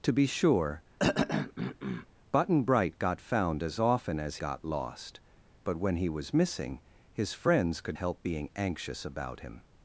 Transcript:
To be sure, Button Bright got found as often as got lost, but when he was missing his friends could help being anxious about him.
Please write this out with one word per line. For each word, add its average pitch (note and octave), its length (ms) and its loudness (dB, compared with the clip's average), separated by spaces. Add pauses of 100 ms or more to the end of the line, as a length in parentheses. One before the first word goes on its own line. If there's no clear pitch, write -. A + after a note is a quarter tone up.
To C3+ 100 4
be C#3 120 6
sure, F2+ 580 2 (1500)
Button D#3+ 320 4
Bright G#2+ 360 2
got F#2 220 0
found E2+ 420 0
as D#2+ 160 -4
often A2+ 400 2
as D2+ 180 -4
got C#2+ 280 -6
lost, D2 560 -6 (440)
but F2 140 -2
when F2+ 180 0
he F2 140 0
was D2+ 240 -4
missing D#2+ 480 0 (300)
his G#2+ 220 -4
friends G2 480 2
could D#2+ 160 -6
help F2+ 280 -6
being D#2 320 -4
anxious F2+ 500 -4
about C2+ 360 -8
him. A#1+ 220 -14 (220)